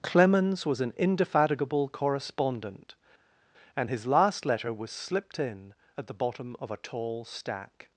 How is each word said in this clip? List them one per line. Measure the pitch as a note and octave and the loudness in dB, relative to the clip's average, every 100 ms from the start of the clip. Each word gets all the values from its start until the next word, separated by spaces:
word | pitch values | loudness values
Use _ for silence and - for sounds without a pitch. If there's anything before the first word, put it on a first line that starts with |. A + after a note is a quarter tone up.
Clemens | - F3 F#3 G3 F#3+ F#3 | 4 6 8 6 2 0
was | D3+ B2 | -2 0
an | B2 - | -2 0
indefatigable | F3 F#3 F3+ D3+ D3+ C#3 C3 D3 C#3 | 0 2 2 4 4 2 0 0 -2
correspondent, | - C#3+ C#3 - - C3+ A#2+ G#2 F#2+ - - _ _ _ _ _ - - - | -2 -2 -2 -4 -2 -2 -2 -8 -12 -18 -20 _ _ _ _ _ -20 -10 -4
and | A#2 | -2
his | A#2+ A#2 | -2 2
last | C#3+ G3+ - D3 | 4 4 2 -2
letter | A2+ A#2+ | -2 -2
was | A2 A2 | -6 -8
slipped | - - F#3+ - - | -10 -4 -4 -4 -4
in | C3 G2 G2 - _ - | -4 -4 -16 -20 _ -12
at | G#2+ | -10
the | |
bottom | F#2+ B2 A#2 B2 A#2+ | -2 -2 -2 -10 -10
of | B2 | -8
a | G#2+ | -8
tall | - B2 A#2 A#2 | -6 -6 -4 -6
stack. | A2+ - - G2+ G2+ _ - | -8 -10 -6 -8 -10 _ -20